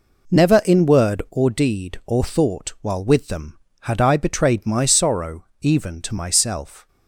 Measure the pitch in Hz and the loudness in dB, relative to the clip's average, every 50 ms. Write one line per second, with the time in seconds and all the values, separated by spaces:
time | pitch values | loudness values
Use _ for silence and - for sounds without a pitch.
0 | _ _ _ _ _ - 175 156 170 175 220 214 - 190 180 185 170 143 147 139 | _ _ _ _ _ 0 4 4 6 6 4 4 4 4 4 4 4 4 4 4
1 | 113 104 104 98 - _ - 135 131 131 113 - 147 131 107 98 92 90 - - | 4 2 -2 -6 -8 _ -4 -2 -2 -2 0 0 -2 -2 -2 -4 -8 -10 -14 -14
2 | _ - 117 123 123 - - - 156 117 92 - - - - _ - 107 95 92 | _ -2 -2 -2 -2 -2 0 0 0 0 -2 -6 -12 -16 -18 _ -6 -6 -6 -4
3 | 95 113 147 139 - - 98 82 73 78 - _ _ _ _ _ - - 117 101 | 0 2 0 0 0 -6 -10 -10 -10 -14 -18 _ _ _ _ _ -6 -6 0 2
4 | 123 131 147 151 143 160 - - 160 139 120 104 _ 113 107 117 135 135 - - | 2 2 2 0 -2 -4 -2 0 0 0 0 0 _ -4 -2 -2 0 0 0 2
5 | 180 156 117 90 82 80 80 80 _ _ _ _ - 143 156 143 - 95 82 82 | 0 0 -2 -4 -6 -8 -12 -14 _ _ _ _ -2 0 0 0 -2 -6 -12 -12
6 | - - 113 98 85 90 - - - 120 101 78 69 - - - _ _ _ _ | -10 -10 -8 -8 -6 -2 -2 -2 -2 -2 -6 -8 -10 -12 -18 -20 _ _ _ _
7 | _ | _